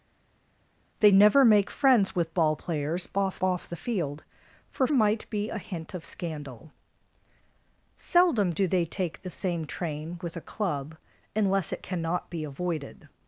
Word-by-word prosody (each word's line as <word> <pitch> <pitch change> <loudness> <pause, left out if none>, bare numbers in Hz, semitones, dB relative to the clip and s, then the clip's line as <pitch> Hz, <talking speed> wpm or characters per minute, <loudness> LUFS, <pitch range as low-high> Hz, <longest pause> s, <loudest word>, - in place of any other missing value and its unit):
They 210 - +8
never 210 +8 +7
make 210 -4 +5
friends 240 -7 +3
with 170 -3 -1
ball 155 -3 +2
players 160 +2 -3
off 195 -1 -1
off 185 -1 -1
the 170 - -4
field 165 -7 -3 0.4
for 260 - 0
might 220 -6 +2
be 210 -1 -2
a - - -3
hint 175 -2 -8
of 175 -2 -6
scandal. 150 -5 -7 1.3
Seldom 295 - +3
do 190 +3 +1
they 180 -1 +2
take 175 0 -4
the 185 - -6
same 175 -2 -3
train 160 +1 -4
with 170 0 -5
a - - -4
club 160 -7 -4 0.4
unless 195 -4 +1
it - - -4
cannot 175 -1 -3
be 165 -3 -4
avoided. 155 0 -5
180 Hz, 150 wpm, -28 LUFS, 160-205 Hz, 1.3 s, They